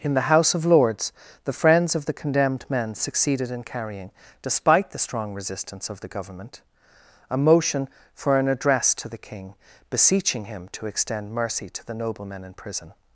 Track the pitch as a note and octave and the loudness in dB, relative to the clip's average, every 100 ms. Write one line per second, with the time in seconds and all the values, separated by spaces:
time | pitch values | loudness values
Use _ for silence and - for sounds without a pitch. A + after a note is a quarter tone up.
0 | D3 C3+ B2+ D#3+ E3 E3+ E3+ E3 A#2 G#2+ | 2 0 6 4 6 0 6 6 6 2
1 | - _ - - - C3+ D#3+ E3 F3 D#3+ | -8 _ -20 -10 -8 2 6 6 4 -2
2 | D3 C#3+ D3+ C#3 C3+ C3 - C3 A2+ G#2+ | -4 -4 0 2 2 0 -2 -2 -2 -4
3 | - - - C3+ B2 B2 A#2 B2 A2 G2 | -4 -2 0 0 -2 -6 -8 -8 -8 -8
4 | F#2 _ - _ C3 - - E3+ G3 - | -12 _ -20 _ -6 0 4 4 2 -8
5 | - A#2+ G#2+ G2+ F#2+ F#2+ - F#2+ - G2 | -4 -4 -4 -6 -8 -8 -10 -12 -10 -10
6 | F#2 G#2 F#2 F2+ G#2+ - _ _ _ _ | -8 -8 -8 -12 -14 -16 _ _ _ _
7 | _ _ _ C3 D3 E3 D#3 C#3 C3+ _ | _ _ _ 2 6 6 4 -4 -6 _
8 | _ - C#3+ C3+ C3+ C3 D3 C3 - - | _ -4 2 2 2 2 2 2 2 -2
9 | A2+ A2+ - G#2 F#2+ - _ - _ A#2 | -8 -12 -12 -12 -12 -16 _ -20 _ 0
10 | - G2 - A#2 G2+ G2+ F#2 - G#2+ - | 2 2 0 -4 -8 -10 -12 -8 -6 -4
11 | - A2 G#2 A#2 A#2 - F#2 - - A2+ | -4 -4 -4 -4 -4 -4 -8 -14 -10 -6
12 | A2+ G#2+ G2+ G2 F#2 - G#2 - D#2+ - | -6 -6 -10 -10 -14 -14 -10 -10 -12 -20
13 | _ | _